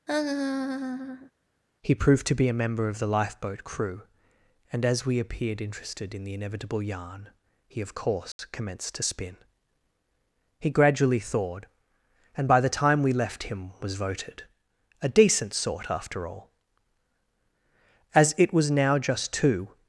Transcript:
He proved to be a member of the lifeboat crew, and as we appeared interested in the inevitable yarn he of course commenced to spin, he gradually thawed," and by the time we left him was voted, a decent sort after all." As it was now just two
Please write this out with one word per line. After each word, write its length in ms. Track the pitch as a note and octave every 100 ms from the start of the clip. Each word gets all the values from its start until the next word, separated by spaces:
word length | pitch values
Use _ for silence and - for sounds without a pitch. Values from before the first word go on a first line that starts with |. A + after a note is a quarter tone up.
| - D4+ D4 C#4 C#4 C4+ C4+ C4+ C4 B3+ C4 C4 - _ _ _ _ _
He 120 | -
proved 320 | C3+ - C#3 -
to 80 |
be 140 | C3+ B2+
a 60 |
member 340 | A#2 A2+ A2+ A2
of 100 | G#2+
the 80 | G#2+
lifeboat 580 | G#2+ G#2 - G#2 G2
crew, 380 | - - G#2 F#2 - _ _ _ _ _ _
and 120 | A#2+
as 220 | B2 B2 C3
we 120 | B2
appeared 420 | A2+ - A#2 G#2+
interested 540 | G#2 - - - F#2+
in 100 | G2+
the 100 | G2
inevitable 480 | G2 G2+ G#2 G#2 A2
yarn 480 | G#2 F#2 F2 F#2+ G#2 _ _ _ _
he 140 | -
of 140 | G2
course 500 | - - F#2+ - - -
commenced 440 | - G#2 F2+ -
to 80 | -
spin, 360 | - - F2+ F2+ _ _ _ _ _ _ _ _ _ _ _ _
he 120 | D#3+
gradually 500 | C#3+ D3 C#3 C3+ B2
thawed," 460 | - A2+ F#2 F2+ - _ _ _ _ _ _ -
and 120 | C3+
by 140 | B2+
the 80 | B2+
time 360 | - D3 D3
we 80 | C#3
left 320 | B2 A2 -
him 300 | - G2+ F#2 -
was 140 | G2+
voted, 480 | F#2+ G2 F#2+ - - - _ _ _ _ _
a 80 | C#3+
decent 440 | G#3 G#3+ - G2+
sort 380 | - A2+ E2 -
after 340 | D#2+ - -
all." 280 | E2+ G2 - _ _ _ _ _ _ _ _ _ _ _ _ _ _ _ _
As 200 | D#3 D3+ -
it 160 | F3
was 180 | E3 D3
now 260 | C#3+ C3+ C#3+
just 360 | C3+ A#2+ -
two 380 | - D3 F#2+ G2 _